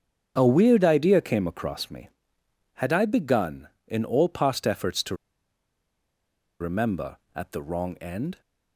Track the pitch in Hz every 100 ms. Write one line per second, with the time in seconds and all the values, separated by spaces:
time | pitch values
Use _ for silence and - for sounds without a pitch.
0 | _ _ _ 135 127 135 233 233 175 151
1 | 170 190 - 110 87 - 73 71 - 64
2 | - _ _ _ _ _ _ - 131 165
3 | 214 226 151 120 85 69 - _ _ 110
4 | 113 123 170 - 139 123 113 98 95 -
5 | - 92 _ _ _ _ _ _ _ _
6 | _ _ _ _ _ _ 85 95 117 85
7 | 69 - _ - 87 82 73 87 90 -
8 | 85 92 156 - _ _ _